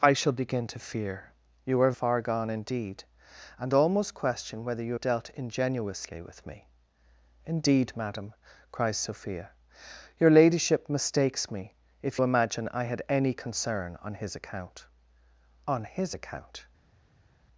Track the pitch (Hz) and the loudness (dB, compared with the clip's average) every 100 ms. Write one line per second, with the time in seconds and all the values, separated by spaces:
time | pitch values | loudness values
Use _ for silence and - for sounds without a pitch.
0 | 143 139 151 127 123 127 117 113 - 113 | 6 6 2 0 -2 -2 -4 -10 -8 -4
1 | 101 95 - _ _ _ - 127 131 123 | -4 -6 -12 _ _ _ -2 4 4 4
2 | 120 120 113 113 110 110 104 127 104 95 | 0 0 0 -2 -2 -4 -4 -4 -4 -10
3 | - _ - - - - 131 135 160 196 | -18 _ -20 -20 -20 -10 2 4 6 2
4 | 202 - 135 120 - 110 117 117 117 120 | -2 -2 -2 -2 -8 -8 -6 -4 -4 -2
5 | 127 117 - - 123 - 127 127 104 92 | 0 -2 -4 -10 -8 -2 -2 -2 -4 -6
6 | - 82 85 - - 71 _ _ _ _ | -10 -12 -12 -16 -16 -16 _ _ _ _
7 | _ _ _ _ - 165 151 135 123 - | _ _ _ _ -6 0 4 4 2 -4
8 | 107 104 101 - - - _ - 113 104 | -6 -6 -12 -16 -20 -20 _ -2 -2 0
9 | - 101 113 90 87 _ _ - - - | -6 -8 -8 -8 -10 _ _ -20 -20 -20
10 | - _ 165 156 165 165 - 160 - 143 | -20 _ 8 10 10 6 2 0 0 -4
11 | - 147 135 - - 107 92 _ _ _ | 0 2 0 -2 -8 -8 -10 _ _ _
12 | 139 - 127 127 113 - 113 123 120 120 | -6 0 2 4 2 -2 -6 -4 -4 -6
13 | - 139 135 123 127 - 127 104 90 85 | 0 2 2 -2 -8 -6 -4 -4 -6 -10
14 | 104 101 101 101 - 98 90 - - _ | -12 -8 -10 -10 -10 -10 -10 -16 -20 _
15 | _ _ _ _ _ _ - 127 107 - | _ _ _ _ _ _ -4 -4 -4 -6
16 | 190 - - 67 - - - _ _ _ | -6 -6 -10 -14 -14 -20 -20 _ _ _
17 | _ _ _ _ _ | _ _ _ _ _